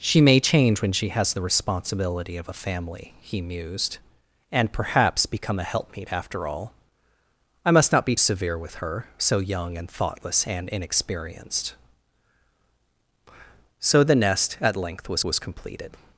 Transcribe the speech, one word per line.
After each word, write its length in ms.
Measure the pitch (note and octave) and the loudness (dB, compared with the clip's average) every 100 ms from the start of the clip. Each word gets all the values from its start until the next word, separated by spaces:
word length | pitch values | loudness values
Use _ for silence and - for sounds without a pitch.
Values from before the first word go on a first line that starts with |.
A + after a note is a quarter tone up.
"She 160 | - E3 | 4 6
may 200 | C#3+ C3 | 8 6
change 420 | - D#3+ B2 G#2 | 6 4 4 2
when 120 | G2+ | 0
she 160 | F#2 G#2 | -2 -2
has 260 | A#2 G2 | 0 0
the 100 | - | 0
responsibility 880 | F2+ - - F#2 - G2 F#2 F2 F2 | 0 0 0 -4 -4 -2 -2 -4 -6
of 140 | F2 E2+ | -10 -10
a 140 | - | -8
family," 500 | G2 F2+ E2+ F2+ - - | -6 -6 -8 -10 -16 -20
he 180 | - G#2 | -8 -6
mused, 600 | F2 F2 E2 G2 - - _ _ _ _ _ | -4 -8 -8 -4 -4 -6 _ _ _ _ _
"and 220 | B2+ A2 | 0 0
perhaps 540 | - A2+ C#3 A2+ - - | -2 0 4 4 2 -2
become 320 | G#2+ - G2 | -2 -4 -4
a 100 | F2+ | -2
helpmeet 420 | - - - F#2 | -6 -6 -14 -8
after 360 | F2 - F#2+ D#2 | -8 -6 -8 -6
all. 260 | D2 A2+ _ _ _ _ _ _ _ _ _ | -6 -10 _ _ _ _ _ _ _ _ _
I 60 | F3+ | 6
must 220 | E3 - | 6 6
not 120 | C#3+ | 4
be 120 | - A#2 | 2 2
severe 420 | - F#2+ F2+ E2 | 2 2 -2 -4
with 180 | E2+ - | -8 -8
her, 340 | E2 F#2 - - | -6 -6 -10 -2
so 220 | - G#2 | 2 2
young 360 | F#2+ F#2 F2 E2+ | 0 -4 -6 -8
and 140 | E2+ | -10
thoughtless 580 | - F#2 - - - - | -4 -4 -4 -2 -2 0
and 220 | F2+ F2+ | -6 -4
inexperienced." 1040 | G#2 F2 - - F2 E2 E2 - - - - _ _ _ _ _ _ _ _ _ _ _ _ _ _ - - - - _ _ | -6 -2 -2 -2 -6 -8 -14 -8 -6 -6 -12 _ _ _ _ _ _ _ _ _ _ _ _ _ _ -20 -20 -20 -20 _ _
So 260 | - D3 | 2 4
the 120 | C#3+ C3+ | 6 4
nest 400 | G2+ F#2+ - - | 4 2 -2 0
at 160 | A2+ G2 | -2 -2
length 320 | E2+ E2+ - | -6 -8 -6
was 120 | F2+ | -2
was 120 | F#2 D#2 | -2 -2
completed. 600 | - - - - - - - | -6 -10 -12 -12 -14 -16 -20